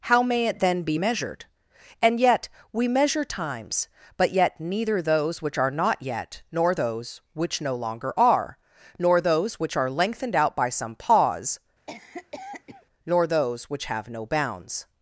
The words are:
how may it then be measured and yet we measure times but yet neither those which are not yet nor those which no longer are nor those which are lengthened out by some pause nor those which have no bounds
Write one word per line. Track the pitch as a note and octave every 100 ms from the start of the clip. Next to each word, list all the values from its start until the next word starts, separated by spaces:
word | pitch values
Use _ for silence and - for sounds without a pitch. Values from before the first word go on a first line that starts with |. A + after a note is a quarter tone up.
how | - A#3+
may | B3 A#3+ A#3
it | -
then | F#3 F3+
be | D#3
measured | D#3 G3 A#3 A#2 C#2 - _ _ _ - -
and | A#3 A#3
yet | B3 A#3 - - _
we | A3 A#3+
measure | B3+ C#4+ D#4
times | C#4+ - D#3 A#2+ F#2+ - - _ - -
but | F#3+
yet | F#3 F3 -
neither | D#3+ G3+ A3 G#3
those | D#3+ D#3 D3+ E3+
which | D3+ C#3
are | C3
not | D3 F#3+ -
yet | C3 A2+ F2 - _
nor | E3 E3+
those | F3 A#2+ A2+ A#2+ - _
which | D#3 E3 -
no | C#3+ B2
longer | A2+ A2+ C3 -
are | B3 C#3+ F2+ - _ _ - -
nor | F3 F3
those | E3+ D#3+ G#3+ -
which | D#3+ D3+
are | C3
lengthened | C3+ G3 A#3 B3+ F3
out | D3+ -
by | B2
some | - A2+ A2+
pause | - G#3+ C3+ E2+ - - _ _ - G#3+ - F4 F4+ - F#5+ G#5 - - _ _ -
nor | F3 E3
those | D#3+ B2+ A#2+ -
which | C#3+ -
have | A2 G#2+
no | A2+ A2
bounds | D#3 C3+ F#2+ G#2 - - _